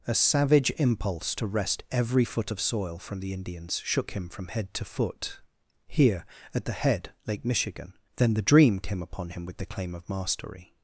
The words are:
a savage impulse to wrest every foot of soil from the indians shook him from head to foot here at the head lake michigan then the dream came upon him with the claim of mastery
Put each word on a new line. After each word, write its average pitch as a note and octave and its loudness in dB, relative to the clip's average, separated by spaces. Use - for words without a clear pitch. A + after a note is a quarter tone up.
a A#2 0
savage C#3+ 4
impulse G2+ 0
to A#2 -2
wrest G2+ -2
every B2 2
foot - -4
of G#2 -6
soil F#2 -4
from F#2+ -8
the F#2+ -4
indians F2 -6
shook - -2
him F2+ -6
from F2+ -8
head G#2+ -6
to - -4
foot - -4
here A2 4
at - -2
the A#2 -4
head G#2 0
lake G#2+ -4
michigan G2+ -4
then A#2 4
the G#2+ 2
dream B2+ 8
came F#2 -2
upon F2 -8
him F2 -8
with F2+ -10
the F#2+ -4
claim F2+ -6
of E2+ -12
mastery - -6